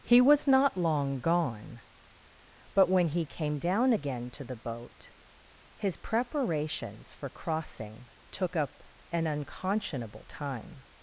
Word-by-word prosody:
He 240 0 +8
was 290 +3 +6
not 265 -6 +5
long 145 -5 +1
gone, 125 -8 0 0.9
but 195 -2 +6
when 180 -3 +4
he 165 +2 0
came 150 0 -3
down 215 - +3
again 130 - -1
to 140 +2 -8
the 130 0 -7
boat 115 +2 -9 0.6
his 195 -4 -2
preparations 225 - -2
for - - -7
crossing 125 -8 -5 0.2
took 185 -2 -2
up 150 -3 -2 0.3
an 165 -1 +1
unconscionable 150 - -3
time. 140 +1 -7
160 Hz, 125 wpm, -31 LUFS, 135-190 Hz, 0.9 s, He